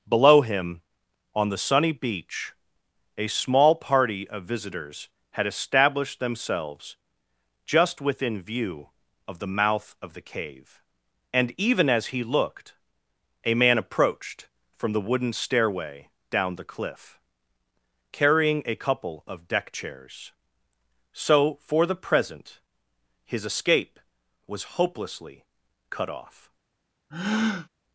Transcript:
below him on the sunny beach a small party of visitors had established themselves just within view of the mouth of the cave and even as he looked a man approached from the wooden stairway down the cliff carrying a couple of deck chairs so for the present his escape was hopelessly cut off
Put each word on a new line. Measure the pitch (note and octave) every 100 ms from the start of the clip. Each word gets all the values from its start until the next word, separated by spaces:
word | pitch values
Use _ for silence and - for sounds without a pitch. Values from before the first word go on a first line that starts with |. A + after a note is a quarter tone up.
| -
below | A2+ C3+ D3+
him | A#2+ G2 F2 E2+ _ _ _ _ _
on | G#2+ G#2
the | G2
sunny | - C#3 E3
beach | D3 B2+ F#2+ - - - _ _ _ _ _ _ -
a | G#2+
small | - - C3 D3+
party | D#3+ - C3+ B2 G2 G2+
of | G#2
visitors | F2+ A#2 F#2+ F2 D2 D2 - _ _
had | - G2+
established | - - C3+ C#3+ C#3 C#3 -
themselves | B2 A#2 - F#2 D2+ D2 - - _ _ _ _ _ _
just | - D#3 F3 -
within | C#3+ C3 B2+ G#2
view | F2+ A#2+ G#2 D2+ D2 _ _ _ -
of | F2
the | F#2+
mouth | G2 G#2+ G#2+ - _
of | F2+
the | F2+
cave | - G2 D#2 C2 - _ _ _ _ _ _
and | B2+ B2
even | - G#3+ G#3 D3
as | A#2 -
he | B2+
looked | A2+ C#3+ F2+ - - _ _ _ _ _ _ _
a | A#2+
man | A#2 B2 A#2+
approached | - - B2+ - - - - _ _ _
from | A2+
the | G#2+
wooden | G2+ B2 B2
stairway | A2 - B2 A2 F#2 D#2 C#2+ - _ _
down | G#2+ F#2+
the | F2
cliff | E2+ - F#2+ - - _ _ _ _ _ _ _ _ _ _
carrying | - D3 D#3+ D3+ D3+
a | A#2+ A2
couple | - C3+ F2 D#2 -
of | F2+ F2
deck | G#2+ -
chairs | - E2 C#2 C2 - - _ _ _ _ _ _ _ _
so | - - D3+ D3 C#3+
for | - D#3
the | E3 F3+
present | - D3 - D2+ - - _ _ _ _ _ _
his | _ A#2
escape | G2+ - - D#3 F#2+ _ _ _ _ _ -
was | G2+
hopelessly | - - F3 A2+ F#2+ - D#2 C#2 _ _ _ _ _
cut | - F#2+
off | C#2 - _ _ _ _ _ _ _ _ D#3 G3 G#3+ A3+ F#3 D3 _ _